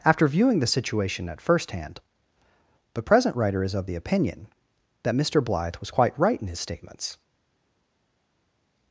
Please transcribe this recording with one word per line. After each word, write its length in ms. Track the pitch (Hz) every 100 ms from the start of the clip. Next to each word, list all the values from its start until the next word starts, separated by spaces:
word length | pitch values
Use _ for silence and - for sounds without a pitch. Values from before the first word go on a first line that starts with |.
After 240 | 151 156 151
viewing 320 | 156 254 202
the 80 | -
situation 600 | 135 - 107 98 - 87
at 120 | 80
first 300 | - 170 -
hand 280 | 90 76 - _ _ _ _ _ _ _ _ _
the 80 | -
present 340 | - 233 254 123
writer 260 | 104 98
is 120 | 95
of 140 | 98 95
the 100 | 87
opinion 500 | - 196 117 - - _ _ _ _ _
that 140 | 123 120
Mister 260 | 151 156
Blythe 340 | 117 87 85 -
was 100 | -
quite 300 | - 117 -
right 220 | 185 247
in 60 | 98
his 120 | 82
statements. 580 | - 85 - - - - _ _ _ _ _ _ _ _ _ _ _ _ _ _ _ _ _